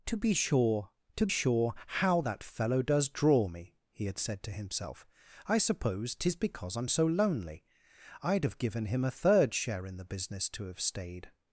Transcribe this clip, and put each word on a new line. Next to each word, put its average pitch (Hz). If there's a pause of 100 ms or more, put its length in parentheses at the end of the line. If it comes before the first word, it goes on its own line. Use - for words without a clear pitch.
"To 226
be 214
sure, 113 (260)
to 220
sure, 117 (140)
how 180
that 120
fellow 123
does 147
draw 135
me!" 85 (160)
he -
had 98
said 104
to 107
himself. 95 (400)
"I 214
suppose 117
'tis 175
because 95
I'm 123
so 160
lonely. 160 (580)
I'd 175
have 117
given 113
him 127
a 131
third 175
share 95
in 95
the 90
business 95
to -
have 90
stayed!" 90 (220)